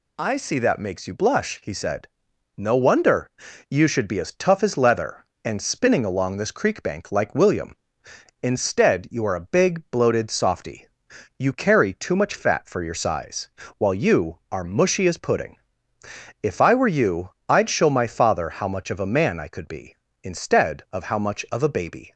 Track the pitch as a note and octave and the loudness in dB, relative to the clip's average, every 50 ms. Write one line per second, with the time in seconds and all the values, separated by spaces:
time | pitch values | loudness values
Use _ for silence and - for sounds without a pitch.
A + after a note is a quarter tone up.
0 | _ _ _ - D#3+ G3+ C4 C#4+ - - E3+ C3 A2+ G#2+ F2+ - G2+ G2+ F2+ - | _ _ _ -6 -4 -4 -4 -4 -4 -4 -4 0 2 2 0 0 -4 -8 -8 -10
1 | - - F2 - F3 A#3+ C#4+ B2+ - - - - _ - G2 - - F2 C#2+ - | -12 -12 -4 0 0 2 2 0 -2 -4 -12 -12 _ -10 -10 -6 -6 -6 -6 -6
2 | - _ _ _ _ _ _ _ _ _ _ - G2 G#2+ A#2+ C3 B2+ D3 G#3+ E4 | -10 _ _ _ _ _ _ _ _ _ _ -6 -2 0 2 4 4 4 4 4
3 | E4+ - C3+ E2+ - _ _ _ - - - - _ _ C#3 C#3+ D#3+ D3 - C#3+ | 4 2 2 2 -2 _ _ _ -20 -20 -20 -20 _ _ 2 2 2 2 2 -2
4 | A2 F#2 G#2+ F#2 D#2+ - _ _ - F3+ F#3+ F#3+ A3+ G3+ - D3 B2+ A#2+ A#2 F#2 | -2 -2 -4 -4 -4 -6 _ _ 2 2 4 4 2 -2 0 4 4 4 4 2
5 | D#2 - - - _ _ _ _ _ A#2 G#2+ G2 - - - _ - C4 B3 D#3 | -2 -8 -10 -16 _ _ _ _ _ -6 -6 -4 -6 -6 -4 _ 2 2 2 2
6 | A2+ F#2+ F2+ F#2+ F#2 F#2 G2 G2+ G#2+ - - - - G#3+ G#3+ - _ - D2 D#2+ | 0 0 -2 -2 -2 -2 -2 -4 -6 -8 -8 -2 -2 -2 -2 -2 _ -8 -8 -8
7 | - - G2 G2+ G#2+ - - C3 F#3 G#3 D3+ F2+ C2+ - - _ _ _ _ _ | -10 -2 -2 -2 -2 0 0 2 2 2 2 0 -6 -10 -14 _ _ _ _ _
8 | _ - - - _ _ _ _ - B2 B2+ B2+ - - - - A3+ D3+ G2+ F2+ | _ -20 -20 -20 _ _ _ _ -4 -2 -2 -2 -4 -4 2 4 4 4 4 2
9 | F2+ - - A#2 A2 G#2 F#2 F2 E2+ _ - F3+ F#3 F#3 E3+ E3 - _ - B2 | -4 -8 -6 -4 -2 -2 -2 -4 -4 _ 2 2 2 2 0 -4 -10 _ 0 4
10 | A#2+ A#2 A#2 A2+ A2 A2 - - - F#2+ F2 - - - - - - _ _ _ | 4 4 4 2 -2 -2 -4 0 0 0 0 -2 -6 -16 -16 -16 -20 _ _ _
11 | _ _ - - - _ _ _ C3 C3+ - - - F#3+ G#3+ G3+ C3 G2 F#2 _ | _ _ -20 -20 -20 _ _ _ -4 -4 -4 0 2 4 4 4 4 2 -2 _
12 | - - F3+ F#3+ G#3 G3 - - - A#2 E2+ - - - - F2+ E2+ E2 E2 - | -4 -2 0 0 0 -2 -2 -2 0 0 0 0 -4 -8 -8 -6 -6 -6 -6 -4
13 | - F2 D#2+ C#2 - - - - - _ _ - - - - _ G#2+ G2+ F#2+ G2 | -4 -4 -4 -4 -8 -10 -12 -12 -12 _ _ -20 -20 -20 -4 _ 0 0 0 0
14 | C3+ A3 G#3 A#2+ F2 D#2+ D#2+ _ _ _ - F#2+ F2 E2+ G2 A#2+ F#3 F3+ - - | 2 2 4 2 2 -2 -8 _ _ _ -6 -6 -6 -4 0 0 2 2 2 0
15 | F#3+ F3 E3+ - - - A2+ - - - - _ _ _ _ _ _ _ _ _ | 0 0 0 -2 -2 -2 -2 -2 -4 -10 -14 _ _ _ _ _ _ _ _ _
16 | - - - - - - - _ - G#2 - - C3 F3 A#3 B3+ C4+ A3+ E3 C#3+ | -20 -20 -20 -20 -20 -20 -14 _ -6 -6 2 4 4 4 4 4 2 0 2 2
17 | A#2+ F#2+ E2+ E2 F#2 F#2 _ _ _ - C#3 F#3 A3+ A3+ - - F3+ D3+ C#3 B2+ | 0 0 0 -2 -6 -10 _ _ _ 2 2 2 2 0 0 2 2 2 2 2
18 | A#2+ A2+ - - B2+ A2+ G2+ F2 E2+ D#2 - - A2 F#2+ F#2+ F#2+ - - G#2+ F#2 | -2 -2 0 2 4 4 4 0 -4 -8 -6 -6 -6 -6 -6 -6 -6 -8 -6 -6
19 | G2 F#2+ A2+ D3 E3 B2+ F2 E2 D2 D2+ - - E2 - D#2+ C#2 B1 - _ _ | -4 -2 0 0 0 0 -2 -6 -10 -10 -12 -14 -12 -10 -12 -12 -12 -18 _ _
20 | _ _ _ _ _ A#2 A2+ - - - A3+ A3+ C3+ E2 D2 C#2+ - _ - F#2+ | _ _ _ _ _ -12 -12 -12 -2 2 2 2 2 2 -4 -10 -14 _ -10 -10
21 | F2 - A2+ G#2+ G#2 G#2 G#2 - - _ A#2 A#2+ C#3 D3+ - A2+ F2 D#2+ - - | -6 -4 -4 -2 -2 -4 -4 -6 -8 _ -4 -2 -2 -2 -2 -4 -6 -6 -10 -14
22 | - - _ | -18 -18 _